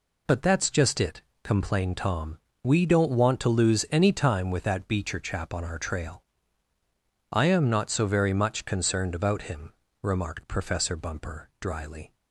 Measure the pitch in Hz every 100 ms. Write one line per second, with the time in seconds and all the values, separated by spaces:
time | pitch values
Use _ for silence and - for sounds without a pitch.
0 | _ _ - 135 180 190 - - 135 -
1 | 87 - _ _ - 101 92 101 92 92
2 | 101 85 80 78 _ _ 123 160 175 170
3 | 156 120 123 131 123 117 113 110 - 156
4 | 196 190 139 98 92 90 110 92 - 107
5 | - 87 - 87 82 85 85 80 - 92
6 | 82 85 _ _ _ _ _ _ _ _
7 | _ _ _ 107 151 185 131 110 110 -
8 | 104 101 101 98 104 - - 98 - 92
9 | 92 85 101 104 - 80 76 _ _ _
10 | 101 92 82 - - - - 90 - 85
11 | 80 78 80 76 - _ 98 82 73 78
12 | - _ _